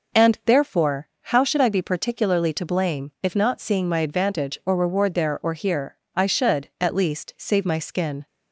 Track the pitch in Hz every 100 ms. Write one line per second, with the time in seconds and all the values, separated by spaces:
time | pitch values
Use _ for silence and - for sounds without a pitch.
0 | _ 214 226 - - 254 294 185 151 139
1 | - _ - 240 269 294 247 190 - 180
2 | - 233 202 180 170 151 160 180 185 143
3 | 139 _ 180 202 214 254 - 196 180 165
4 | 156 180 196 190 139 - - 180 175 190
5 | 202 170 156 147 170 165 196 160 139 _
6 | _ - 196 - 247 151 139 _ 180 185
7 | 175 147 - _ - 202 180 160 - -
8 | 160 143 139 _ _